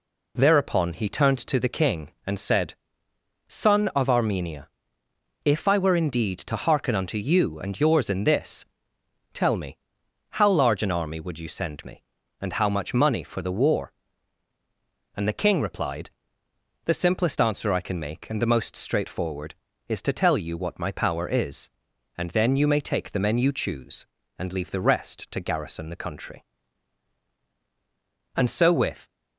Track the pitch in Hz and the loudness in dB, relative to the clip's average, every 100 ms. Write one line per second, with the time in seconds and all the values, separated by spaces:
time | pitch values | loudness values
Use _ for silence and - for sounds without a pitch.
0 | _ _ _ - 139 156 - 98 87 82 | _ _ _ 2 6 6 4 2 2 0
1 | 107 - 139 135 - 127 123 - 147 85 | -4 2 2 2 0 0 0 0 0 0
2 | 78 _ - 101 - 107 87 - _ _ | -8 _ -6 -4 0 0 0 -8 _ _
3 | _ _ _ _ _ - 220 208 208 143 | _ _ _ _ _ 0 4 4 2 0
4 | 127 123 110 98 87 76 - _ _ _ | 2 2 2 0 -4 -8 -14 _ _ _
5 | _ _ _ _ 151 151 - 202 185 175 | _ _ _ _ 0 2 2 2 2 2
6 | 160 123 107 92 - 110 - 151 - 104 | 2 0 -2 -4 -4 -2 2 2 2 0
7 | 92 107 113 180 110 78 98 98 151 160 | -2 -4 0 2 2 -2 -6 0 2 2
8 | 117 95 113 143 - - - _ _ _ | 2 0 2 0 0 -6 -8 _ _ _
9 | _ _ _ - 170 104 71 - _ _ | _ _ _ -2 0 0 -4 -12 _ _
10 | _ _ _ - 208 180 127 104 104 87 | _ _ _ 2 4 6 4 2 0 0
11 | 78 80 85 82 82 - 87 73 67 53 | -2 -4 -8 -8 -8 -6 -6 -6 -14 -16
12 | _ _ _ _ 98 - 107 101 - 123 | _ _ _ _ -6 0 0 0 0 2
13 | 147 107 - - 90 95 143 117 69 _ | 2 0 -4 -6 -4 0 2 2 -4 _
14 | _ _ _ _ _ _ _ _ _ _ | _ _ _ _ _ _ _ _ _ _
15 | _ - 101 - 208 185 104 - 76 71 | _ -4 -2 2 2 2 0 -2 -4 -4
16 | - _ _ _ _ _ _ _ - 165 | -10 _ _ _ _ _ _ _ -2 0
17 | 180 185 170 - 117 98 110 90 - 90 | 2 2 0 2 0 2 0 0 0 -4
18 | 76 80 - 110 110 117 - - - 110 | -4 -8 -6 -2 2 2 0 -4 -2 -2
19 | 95 - 85 73 76 - _ _ _ 110 | -2 -4 -4 -4 -10 -14 _ _ _ -2
20 | - 131 185 131 82 85 87 - 87 - | -2 2 2 2 -2 -4 -4 -2 -4 -2
21 | 107 85 85 127 78 71 - _ _ _ | -2 -2 -2 -2 -2 -4 -8 _ _ _
22 | _ - 87 110 117 135 147 147 - 120 | _ -8 -4 0 2 2 2 0 0 -4
23 | - 101 101 117 131 135 - 71 64 - | -2 -2 0 2 0 0 -6 -6 -8 -12
24 | - _ _ - 92 92 90 95 110 120 | -12 _ _ -8 -4 -4 -4 0 2 0
25 | - - - 95 90 80 73 - 80 85 | -2 -10 -6 -6 -2 -4 -4 -8 -8 -6
26 | 87 76 - - _ _ _ _ _ _ | -8 -8 -12 -16 _ _ _ _ _ _
27 | _ _ _ _ _ _ _ _ _ _ | _ _ _ _ _ _ _ _ _ _
28 | _ _ _ - 123 - 170 160 95 - | _ _ _ 0 0 4 4 4 0 -2
29 | - _ _ | -20 _ _